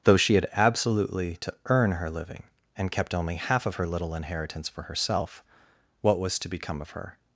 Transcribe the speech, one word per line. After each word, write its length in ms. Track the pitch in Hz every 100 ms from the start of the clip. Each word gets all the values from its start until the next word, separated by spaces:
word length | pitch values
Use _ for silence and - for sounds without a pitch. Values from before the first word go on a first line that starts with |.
Though 140 | - 98
she 180 | -
had 120 | 101 -
absolutely 800 | - 110 120 117 107 92 92 87 87
to 160 | - -
earn 280 | - 131 110
her 160 | 85 82
living, 340 | 80 82 92 - _ _
and 160 | - 95
kept 220 | - 92
only 220 | 90 85
half 300 | 85 - 131
of 100 | 107
her 120 | 92 87
little 280 | 85 85
inheritance 520 | 82 78 82 78 80 78
for 160 | -
herself, 600 | - 76 - 98 - - _ _ _ _ _ _
what 180 | 104 92
was 200 | 92 -
to 100 | 85
become 320 | 90 - 76
of 100 | 76
her? 260 | - 90 - _